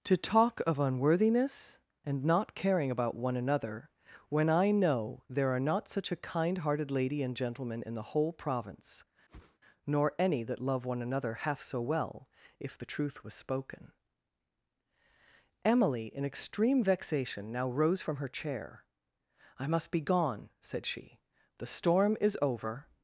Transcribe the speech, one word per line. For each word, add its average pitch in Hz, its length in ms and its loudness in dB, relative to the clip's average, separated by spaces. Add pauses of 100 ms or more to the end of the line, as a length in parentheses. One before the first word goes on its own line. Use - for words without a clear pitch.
To 185 120 4
talk 226 480 2
of 143 140 2
unworthiness, 175 1000 2 (240)
and 139 200 -2
not 170 320 2
caring 185 340 2
about 120 260 0
one 123 220 -2
another, 123 540 -2 (380)
when 156 200 2
I 180 220 4
know 127 580 2
there 135 220 2
are 127 80 0
not 156 280 0
such - 240 -4
a - 40 -2
kind 175 440 -2
hearted 147 300 0
lady 135 320 0
and 127 160 -2
gentleman 120 480 -4
in 117 80 -8
the 110 160 -8
whole 156 240 2
province, 120 680 -6 (840)
nor 147 320 2
any 170 260 2
that 117 160 -6
love 127 240 -2
one 123 160 -2
another 123 340 -2
half 147 280 -4
so - 180 -6
well, 131 480 -4 (320)
if - 160 -8
the - 80 -12
truth - 400 -6
was 110 80 -12
spoken!" - 600 -8 (1700)
Emily, 165 500 4
in 139 120 -2
extreme 226 580 0
vexation, 139 680 -2
now 123 200 -2
rose 156 320 2
from 147 160 -4
her 131 120 -6
chair, - 580 -8 (680)
"I 139 120 -4
must 165 240 0
be 165 80 2
gone," 143 500 0 (100)
said - 240 -6
she, - 360 -10 (380)
"the 123 80 -8
storm 196 540 2
is 208 220 2
over." 120 460 -2 (140)